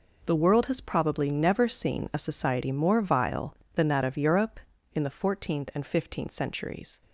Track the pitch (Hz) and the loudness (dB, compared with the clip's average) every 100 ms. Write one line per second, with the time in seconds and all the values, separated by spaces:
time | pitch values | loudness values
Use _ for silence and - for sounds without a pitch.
0 | _ _ - 160 170 220 240 262 - 175 | _ _ -2 2 6 4 2 -4 -2 0
1 | 156 147 143 143 160 202 240 - 156 - | 0 0 0 2 2 4 2 2 0 -2
2 | - 156 - - 143 127 131 135 165 226 | -4 -4 -4 -2 -2 -2 -2 0 2 2
3 | 190 135 95 - - - _ - 156 139 | 2 2 2 -2 -6 -12 _ 0 2 2
4 | 131 131 147 180 220 - - _ _ - | 0 0 2 2 0 -6 -20 _ _ -2
5 | 143 - 185 190 - 147 139 143 139 170 | -2 -2 -4 -2 -4 -4 -4 -8 -2 -2
6 | - - - - 135 - - - - - | -2 -8 -8 -6 -6 -4 -8 -8 -12 -16
7 | _ | _